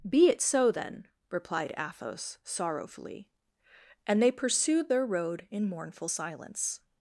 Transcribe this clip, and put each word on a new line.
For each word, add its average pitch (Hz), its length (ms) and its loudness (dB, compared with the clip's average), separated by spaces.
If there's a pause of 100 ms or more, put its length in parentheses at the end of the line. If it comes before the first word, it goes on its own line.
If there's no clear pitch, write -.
"Be 302 220 8
it 247 120 2
so 254 300 4
then," - 360 -8 (220)
replied 175 480 -4
Athos, - 680 -8
sorrowfully. - 840 -8 (800)
And 208 140 4
they 240 100 6
pursued 311 580 0
their 262 180 2
road 170 440 -4
in 208 180 -2
mournful 165 420 -6
silence. - 760 -6 (200)